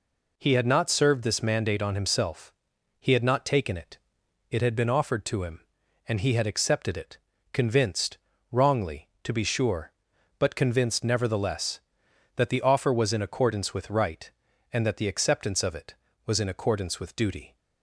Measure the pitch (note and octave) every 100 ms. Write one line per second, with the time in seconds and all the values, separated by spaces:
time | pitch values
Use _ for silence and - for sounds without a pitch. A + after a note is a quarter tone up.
0 | _ _ _ _ C#3+ B2 A#2+ C#3+ F3 -
1 | D3 C3+ A#2 - A2 A2 G#2+ G#2 G2+ G2
2 | G2 - F#2 - - _ _ _ _ _
3 | - B2 B2 C3 - C#3+ - F2+ - -
4 | _ _ _ _ _ A#2 A#2+ A#2 A#2 C3+
5 | C#3+ A#2 - G#2+ F2 D#2+ _ _ _ _
6 | - A2 B2+ A#2 G#2+ - - D3+ - D#2+
7 | - - _ _ _ - A#2 C3 A2+ -
8 | - - _ _ _ A#2+ C#3 C3 F2+ D2
9 | _ _ - A2+ G2+ - B2 F2 - _
10 | _ _ _ _ C#3 - C3 A#2+ A#2+ -
11 | A#2 A#2+ A#2+ G#2+ G2 D2+ - - _ _
12 | _ _ _ - B2 B2+ B2+ C3+ C#3+ A#2
13 | G#2+ A2 G2+ - B2 G#2 F#2 - - G#2
14 | G2 D#2+ - _ _ _ _ A#2+ A2 -
15 | G#2 - - C#3+ G#2+ F#2+ F#2+ D#2+ - -
16 | _ _ - A2 G2 - B2+ G#2 F2+ -
17 | F2+ - G#2+ D#2+ - _ _ _